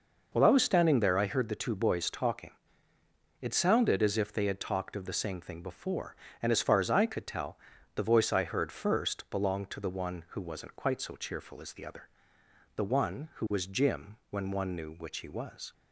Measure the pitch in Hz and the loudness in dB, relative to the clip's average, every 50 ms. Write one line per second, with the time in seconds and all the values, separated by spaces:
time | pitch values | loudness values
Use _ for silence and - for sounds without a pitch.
0 | _ _ _ _ _ _ _ 117 131 175 269 269 - - - 175 170 165 147 120 | _ _ _ _ _ _ _ 6 8 8 8 6 4 4 4 4 6 6 6 6
1 | 104 95 90 95 104 98 - 139 117 107 113 - - 135 107 95 113 107 92 87 | 4 4 4 2 2 0 0 -2 -2 -2 -4 -4 -2 -4 -2 2 2 2 2 2
2 | - - - - 127 120 101 - - - _ _ _ _ _ _ _ _ _ _ | -2 -4 -4 -2 -2 -2 -2 -2 -12 -18 _ _ _ _ _ _ _ _ _ _
3 | _ _ _ _ _ _ _ _ - 117 - - - 175 208 254 233 156 98 95 | _ _ _ _ _ _ _ _ -6 -4 -2 2 4 4 4 4 4 4 4 4
4 | 110 104 95 110 104 - - 113 104 101 98 - - - 107 95 95 - - 101 | 4 2 2 0 -2 -2 -2 -2 0 0 -2 -4 -4 -2 -2 -2 -2 -4 -8 -6
5 | 92 92 90 - - 104 95 90 - - 85 85 85 92 - - - 190 190 135 | -6 -4 -4 -4 -4 -4 -4 -6 -8 -10 -10 -8 -10 -12 -12 -8 -6 -4 -4 -4
6 | - - - - - - - - - 117 117 - - - 117 98 92 87 117 170 | -6 -8 -14 -18 -20 -20 -10 -4 0 2 2 2 4 4 4 4 4 4 2 2
7 | 220 226 - - - - - 90 71 76 - _ - - - - - _ _ - | 2 0 -2 -8 -8 -6 -6 -6 -6 -6 -8 _ -20 -20 -20 -20 -20 _ _ -4
8 | 98 107 117 113 104 - 110 95 92 - - 98 85 80 - - - 208 196 90 | 2 6 6 6 6 4 2 0 0 0 -2 -2 -2 -2 -6 -4 0 0 0 2
9 | 85 - - - - _ - 98 101 98 95 101 101 - - 107 98 95 90 92 | 0 -4 -6 -6 -10 _ -2 0 2 2 0 0 -4 -6 -8 -6 -6 -4 -4 -2
10 | 92 90 90 85 80 _ - - 92 82 80 78 - 80 _ - - 139 131 - | -4 -4 -4 -8 -10 _ -8 -8 -6 -6 -8 -10 -10 -14 _ -2 -2 -2 -2 -2
11 | - - 69 - - - 90 78 - - 71 69 78 - - - 80 78 - - | -6 -10 -8 -10 -8 -8 -8 -8 -8 -10 -14 -14 -14 -14 -12 -12 -12 -12 -12 -14
12 | - _ _ _ _ _ _ _ _ _ _ _ _ _ _ - 104 101 127 139 | -20 _ _ _ _ _ _ _ _ _ _ _ _ _ _ -4 -2 0 2 0
13 | 117 87 92 113 156 - _ - 113 107 104 98 90 95 98 123 139 135 87 71 | 0 0 -4 -8 -10 -12 _ -6 -4 -2 -2 -2 -2 -4 0 0 2 2 0 -2
14 | - 101 107 _ _ _ - 101 98 95 98 98 95 95 90 85 80 78 80 85 | -8 -16 -18 _ _ _ -6 -4 -4 -2 -2 -2 -2 -2 -4 -6 -6 -8 -10 -10
15 | 82 78 - - - 76 80 110 139 120 - - - - _ _ _ _ | -10 -10 -10 -10 -12 -8 -8 -8 -8 -10 -12 -14 -16 -16 _ _ _ _